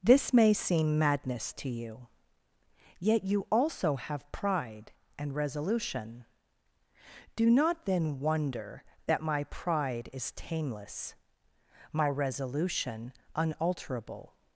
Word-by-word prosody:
This 255 +6 +7
may 225 -3 +9
seem 160 -6 +2
madness 145 -6 +1
to 135 - -6
you, 115 0 -7 0.9
yet 215 +3 +3
you 200 0 0
also 215 - +2
have 145 +2 -7
pride 125 - -3 0.2
and 145 -1 -5
resolution; 145 - -2 1.1
do 230 0 +5
not 325 +7 +4
then 165 -8 0
wonder 150 -3 -2 0.2
that - - +2
my 150 -2 0
pride 145 -7 -2
is 130 -3 -4
tameless, 135 -11 -6 0.8
my 155 -1 +3
resolution 135 -3 -2 0.2
unalterable." 160 -6 -3
150 Hz, 105 wpm, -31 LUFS, 130-185 Hz, 1.1 s, may